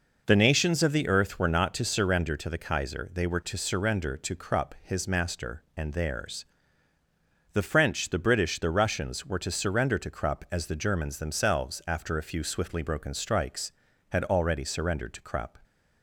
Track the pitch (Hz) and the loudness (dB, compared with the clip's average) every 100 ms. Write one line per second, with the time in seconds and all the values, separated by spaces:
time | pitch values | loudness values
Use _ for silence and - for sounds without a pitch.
0 | _ _ - 104 113 139 175 165 160 151 | _ _ 6 8 8 6 4 4 2 2
1 | - 95 98 - 87 82 92 - 120 - | 4 4 4 2 2 4 2 0 -2 2
2 | 95 90 82 76 - 78 - 76 67 67 | 4 4 2 -2 -4 -8 -2 -2 -2 -6
3 | - 87 87 87 - 87 - 95 107 104 | -6 -2 0 0 -2 -6 -2 0 2 0
4 | 82 67 - - - 101 - - - 92 | -2 -6 -6 -8 -2 -2 -2 -10 -6 -4
5 | - 90 85 - 62 67 _ - 76 76 | 0 0 0 -4 -8 -10 _ -6 -4 -2
6 | 82 58 - - - _ _ _ _ _ | -2 -4 -8 -12 -14 _ _ _ _ _
7 | _ _ _ _ _ 104 - 156 143 - | _ _ _ _ _ -2 2 4 4 0
8 | - 87 110 120 82 - 85 87 110 - | -4 0 2 4 2 0 0 2 0 0
9 | 67 65 - 92 98 - 101 107 131 101 | -6 -8 -6 -4 -4 -2 -2 0 0 -2
10 | - - 78 71 - 87 - 80 104 92 | -4 -4 -4 -4 -4 -6 -4 -4 0 0
11 | 73 71 78 - 110 76 65 - - 82 | -2 -4 -6 0 0 0 -2 -8 -6 -6
12 | - 80 - 82 76 - 87 85 78 76 | -2 -4 -4 -6 -4 -4 -4 -4 -4 -4
13 | 69 71 - 107 64 - - _ _ _ | -4 -8 -2 -2 -2 -6 -10 _ _ _
14 | _ 107 - 95 82 76 67 - 82 76 | _ -2 2 2 2 0 -2 -2 -2 -2
15 | 62 - - 71 57 - - _ _ _ | -6 -12 -6 -6 -6 -14 -20 _ _ _